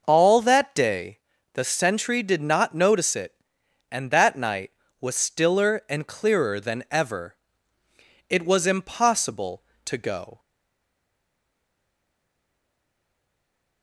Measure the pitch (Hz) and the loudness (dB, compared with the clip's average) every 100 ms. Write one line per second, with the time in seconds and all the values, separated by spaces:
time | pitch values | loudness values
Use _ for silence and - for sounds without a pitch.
0 | - 160 185 233 226 262 277 - 117 95 | 4 4 6 4 4 2 2 0 0 0
1 | 90 - _ _ _ - 127 - 180 214 | -6 -16 _ _ _ -8 -6 0 0 0
2 | - 240 196 175 147 156 226 156 185 214 | -4 -4 -2 -2 0 0 0 2 2 2
3 | - 110 90 _ _ _ _ _ _ 120 | 0 -6 -8 _ _ _ _ _ _ -10
4 | 135 151 220 139 117 98 95 _ _ _ | 0 4 4 2 -4 -4 -8 _ _ _
5 | 127 - - - 165 190 208 214 - 147 | -6 -4 -6 0 0 2 0 -2 -6 -8
6 | 147 - 214 202 117 104 104 113 - 156 | -8 -4 0 2 0 -4 -6 -8 -4 -4
7 | 135 98 87 _ _ _ _ _ _ _ | -4 -8 -12 _ _ _ _ _ _ _
8 | _ _ _ 180 170 190 170 190 - - | _ _ _ 0 2 2 2 -2 -4 0
9 | 240 226 - 107 95 95 _ _ - 127 | 2 2 -4 -6 -8 -10 _ _ -10 -6
10 | 110 92 90 110 _ _ _ _ _ _ | -6 -8 -10 -20 _ _ _ _ _ _
11 | _ _ _ _ _ _ _ _ _ _ | _ _ _ _ _ _ _ _ _ _
12 | _ _ _ _ _ _ _ _ _ _ | _ _ _ _ _ _ _ _ _ _
13 | _ _ _ _ _ _ _ _ | _ _ _ _ _ _ _ _